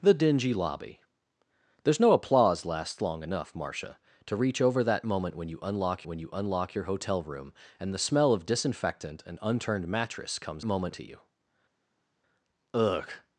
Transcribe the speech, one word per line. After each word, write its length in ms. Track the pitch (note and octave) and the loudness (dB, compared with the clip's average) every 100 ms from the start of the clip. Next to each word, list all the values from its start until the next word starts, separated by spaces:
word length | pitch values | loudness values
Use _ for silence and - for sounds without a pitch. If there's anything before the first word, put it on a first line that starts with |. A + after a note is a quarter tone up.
The 120 | G3 | 6
dingy 360 | E3 D#3 C#3+ B2+ | 6 4 4 2
lobby. 500 | G#2 E2 D2 - - _ _ _ _ _ _ _ _ | 0 -2 -4 -12 -16 _ _ _ _ _ _ _ _
There's 160 | - D3+ | 0 4
no 120 | A#3 | 6
applause 540 | - - C3+ G#2+ E2+ | 6 6 6 6 4
lasts 360 | E2+ D#2+ D#2 - | -2 -4 -6 -4
long 200 | F#2+ D#2+ | -4 -4
enough, 320 | D#2+ F2+ D2+ | -4 -6 -6
Marcia, 460 | E2 C#2+ - - - _ _ | -8 -8 -8 -12 -16 _ _
to 100 | - | -6
reach 240 | G#2 C3 B2+ | 0 0 4
over 240 | B2+ B2+ | 2 4
that 200 | A2+ G#2+ | 2 0
moment 320 | A2+ G2 F2+ | 0 0 -2
when 120 | E2+ E2 | -4 -8
you 120 | D#2+ | -6
unlock 420 | F#2+ G2+ F#2 F2+ F2+ | -4 -2 -2 -2 -6
when 120 | E2 | -10
you 120 | D#2+ | -8
unlock 420 | F#2+ G2+ F#2 F2+ | -6 -2 -2 -2
your 120 | G#2 | -4
hotel 360 | F2 F#2+ - F#2 | -4 -4 -2 -4
room 300 | D#2 C#2 C#2 - - _ | -4 -10 -12 -18 -20 _
and 160 | G2 | -6
the 60 | F#2+ | -4
smell 320 | - C#3+ D3 | 2 4 4
of 140 | G#2 | 4
disinfectant 760 | E2+ A#2+ C#3+ A#2 F2+ - D#2 D#2 | 2 -2 -2 -2 -4 -4 -12 -12
and 120 | - E2+ | -14 -6
unturned 480 | G#2+ A#2+ - G#2 E2+ | -2 -2 0 -2 -2
mattress 500 | A2 A2+ - - - | -4 -4 -6 -10 -10
comes 260 | - D#2 | -8 -6
moment 320 | A2 F#2+ F2+ | -2 -2 -2
to 120 | - | -6
you." 140 | A#1 - _ _ _ _ _ _ _ _ _ _ _ _ _ _ _ | -16 -18 _ _ _ _ _ _ _ _ _ _ _ _ _ _ _
"Ugh!" 380 | A#2 A2 F2 - - _ | 2 2 0 -6 -16 _